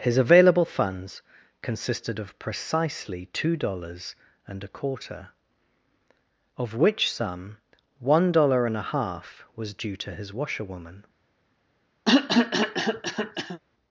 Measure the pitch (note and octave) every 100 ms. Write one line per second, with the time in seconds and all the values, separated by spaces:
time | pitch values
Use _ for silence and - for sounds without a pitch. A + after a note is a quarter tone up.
0 | B2+ A#2+ B2 F3 F3+ F3 E3+ - G2+ F#2+
1 | F#2+ - _ - _ _ - A2 - A#2
2 | - G#2+ G2+ _ - - - D#3+ E3 -
3 | - F2+ F#2 - D#3+ E3 A#2 F#2 E2+ F2
4 | - - _ _ - G2 G2 - C#3 C3
5 | - E2+ F#2+ _ _ _ _ _ _ _
6 | _ _ _ _ _ - A#2+ A2+ F3+ G#3+
7 | - - G#2 F2+ G2 G#2 _ _ _ _
8 | B2 D#3 F3+ E3 D3 B2+ A#2+ A2 - C#3+
9 | G#2 F2 - - - - G#2+ G2 G#2+ G2
10 | - F2 G2+ G#2 C#3+ - G2 F#2 E2+ F#2+
11 | _ _ _ _ _ _ _ _ _ _
12 | - C4 - A#3+ A3+ - G#3+ F#3 - -
13 | - - - - - E3+ _ _ _